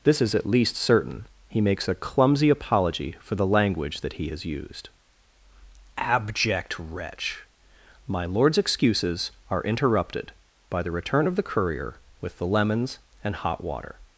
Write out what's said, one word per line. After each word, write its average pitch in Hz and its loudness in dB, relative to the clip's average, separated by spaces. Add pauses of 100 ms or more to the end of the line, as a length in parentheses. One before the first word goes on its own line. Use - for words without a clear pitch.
This 151 4
is 110 2
at - 0
least 117 2
certain, 69 2 (200)
he 113 0
makes 98 2
a 92 0
clumsy 143 4
apology 90 0
for - -6
the 98 0
language 95 2
that - -6
he 76 -4
has 78 -8
used. - -8 (1040)
(Abject 110 -2
wretch!) 82 -10 (640)
'My 90 -2
Lord's 120 4
excuses 104 0 (220)
are 90 0
interrupted 110 0 (400)
by 87 -2
the 85 -4
return 135 0
of 180 -2
the 190 -2
Courier 80 -4 (220)
with - -8
the 87 -4
lemons 107 0 (240)
and 104 -4
hot - -4
water. 71 -10 (180)